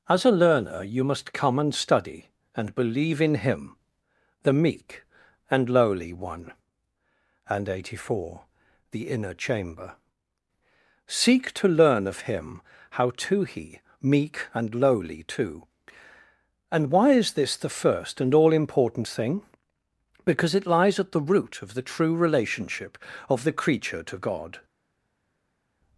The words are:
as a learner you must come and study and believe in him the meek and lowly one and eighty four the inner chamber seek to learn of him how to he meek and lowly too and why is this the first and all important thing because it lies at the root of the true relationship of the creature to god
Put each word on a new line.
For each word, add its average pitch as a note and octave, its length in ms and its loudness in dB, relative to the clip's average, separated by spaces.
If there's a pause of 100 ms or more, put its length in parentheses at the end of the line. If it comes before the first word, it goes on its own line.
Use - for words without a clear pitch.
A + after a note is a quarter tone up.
as F3+ 160 2
a B3+ 60 8
learner C#3 520 4
you A2+ 200 -2
must C#3 300 -4
come C3 260 0
and D3 140 0
study E2+ 520 0 (300)
and G#2+ 200 -6
believe C#3 460 -2
in D#3 140 2
him - 420 -4 (640)
the C#3 100 4
meek - 500 -2 (460)
and C3 200 2
lowly G2+ 420 2
one F2 420 -12 (920)
and G2+ 220 -4
eighty F#2+ 460 -8
four F2 300 -10 (440)
the A#2 200 -10
inner G#2 260 -6
chamber F#2 640 -6 (1080)
seek - 480 0
to - 140 0
learn D3+ 400 4
of F#2+ 140 -6
him G#2+ 420 -8 (280)
how B2 200 0
to G3 320 -2
he D#2+ 360 -12 (220)
meek C#3+ 540 0
and A2+ 180 -2
lowly G#2+ 480 0
too - 460 -8 (1040)
and D#3 180 0
why G3 220 6
is B3 220 4
this C#3 220 -2
the - 140 -8
first F#2+ 500 -2
and C3 140 2
all D#3+ 200 8
important C3 540 0
thing C3 400 -4 (760)
because D#3+ 320 0
it G3 120 0
lies F3+ 300 4
at F#3 140 -4
the D#3+ 100 0
root D#3+ 400 -2
of G2+ 120 -16
the B2+ 80 -6
true E3 340 -2
relationship C3+ 840 -2 (300)
of B2+ 160 0
the D3+ 100 0
creature A2 500 -2
to - 140 -12
god F2 420 -8 (1400)